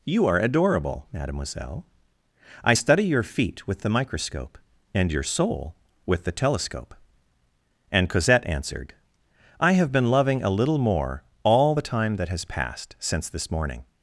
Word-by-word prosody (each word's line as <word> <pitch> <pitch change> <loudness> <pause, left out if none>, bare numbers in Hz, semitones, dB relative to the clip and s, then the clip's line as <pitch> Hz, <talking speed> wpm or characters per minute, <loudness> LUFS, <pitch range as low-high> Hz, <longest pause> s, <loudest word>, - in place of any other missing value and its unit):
You 195 +7 +2
are - - +3
adorable, 165 - +1
Mademoiselle. 70 +1 -8 0.8
I 120 - +7
study 130 - +5
your 140 -10 +2
feet - - -4
with 100 0 -5
the 105 - -3
microscope 120 +3 -3 0.3
and 90 -3 +1
your 70 -3 -2
soul 80 +4 -2 0.3
with 90 -1 -1
the 90 - -3
telescope." 65 -6 -2 1.0
And 95 -2 +4
Cosette 110 +8 +4
answered: 80 -6 -6 0.7
"I 165 +2 +5
have 175 -7 +3
been 125 -3 +3
loving 135 -1 +3
a 100 - +1
little 125 +10 +1
more 75 - -1 0.2
all 135 +8 +6
the 150 -1 -2
time 110 -3 -1
that 90 -2 -4
has 90 -2 -5
passed - - -7
since - - -3
this - - -7
morning." 70 -6 -5
110 Hz, 155 wpm, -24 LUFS, 85-135 Hz, 1.0 s, I